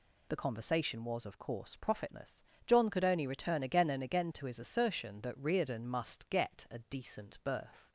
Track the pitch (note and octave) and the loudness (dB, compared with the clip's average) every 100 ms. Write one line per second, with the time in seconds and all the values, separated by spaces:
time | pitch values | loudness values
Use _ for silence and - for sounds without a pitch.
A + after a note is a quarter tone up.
0 | _ _ _ D3+ C#3 A2 - E3 D#3 A2+ | _ _ _ -2 -2 -2 2 2 0 -4
1 | A#2 A#2 G#2 - - G#2+ - - - A3 | -4 -4 -4 -8 -6 -4 -6 -4 -2 0
2 | - - - - - - - A#3+ A3+ F#3 | -2 -8 -8 -8 -10 -16 6 6 6 2
3 | F#3 F3+ C3+ C3+ - D3+ C3 F3 E3 C3+ | 2 2 0 -2 0 0 4 4 4 2
4 | C3 F3+ E3+ - C3+ A#2+ - - A#3+ - | 0 0 0 -4 -4 -4 -2 2 2 0
5 | G#2+ G#2 B2 - C#3 F#3 C#3 A2+ A#2+ B2 | -8 -6 -6 -2 0 2 2 -2 -2 -2
6 | A2+ - - F#3+ - - - A#2 - C3+ | 0 -4 0 0 0 -4 -8 -10 -6 -4
7 | - - G2+ - - C3 - - - | -4 -4 -8 -6 -4 -4 -6 -18 -20